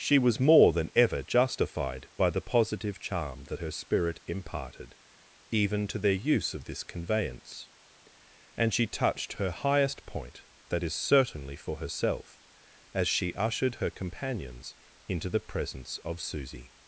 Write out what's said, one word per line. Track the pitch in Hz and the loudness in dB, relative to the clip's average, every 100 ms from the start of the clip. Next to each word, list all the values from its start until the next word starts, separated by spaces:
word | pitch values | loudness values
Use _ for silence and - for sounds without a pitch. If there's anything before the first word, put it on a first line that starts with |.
She | - 143 | 4 6
was | 123 117 | 6 4
more | 135 160 98 | 8 10 8
than | 80 80 | 6 2
ever | 117 120 71 | 4 4 2
justified | 67 120 127 - 90 - 69 65 - - | 2 2 2 0 -2 0 -4 -6 -12 2
by | 90 | 2
the | 90 - | 2 0
positive | 120 110 107 104 98 | 2 2 0 -4 -6
charm | - 92 73 65 | -6 -4 -4 -6
that | 73 76 | -10 -6
her | 82 | -6
spirit | - - 104 85 82 - | -6 0 2 2 -2 -6
imparted | 95 - 78 64 - 62 - - - - - - | -6 -6 -8 -8 -12 -16 -16 -20 -20 -20 -20 -4
even | 110 101 104 104 | 0 2 0 -2
to | 107 | 0
their | 98 95 | 2 2
use | 127 131 - | 2 0 0
of | 76 | -6
this | - 71 | -8 -10
conveyance; | - 87 85 110 80 62 - - - - - - - - - - - | -8 -8 -2 0 0 -6 -14 -16 -16 -20 -20 -20 -20 -20 -20 -20 -14
and | - 113 | -2 0
she | - 117 | 0 -2
touched | - 117 - - | 2 0 0 -8
her | - 95 | -4 -4
highest | 85 139 143 139 - | -2 0 2 2 -2
point | - 80 62 - - - - | -8 -8 -8 -16 -20 -20 -4
that | 85 | -2
is | 82 | -2
certainly | - - 139 127 76 69 69 | -4 4 4 4 -4 -10 -8
for | - 76 | -8 -6
herself | 78 - 113 76 - - - - - - - | -6 -2 -2 -2 -8 -20 -20 -20 -20 -20 -6
as | 98 92 | -2 0
she | - 90 | 0 -2
ushered | - 113 - 131 123 | -2 -4 0 -2 0
her | 90 | -4
companions | - 92 - 135 113 65 62 - - - - - | -2 -8 -4 -4 -4 -6 -10 -16 -18 -20 -18 -4
into | 87 92 | -4 0
the | 101 | -2
presence | - 87 71 69 62 - | -2 -4 -4 -8 -12 -10
of | 82 82 | -8 -8
Susie. | - 78 65 60 62 - | -6 -8 -8 -12 -16 -20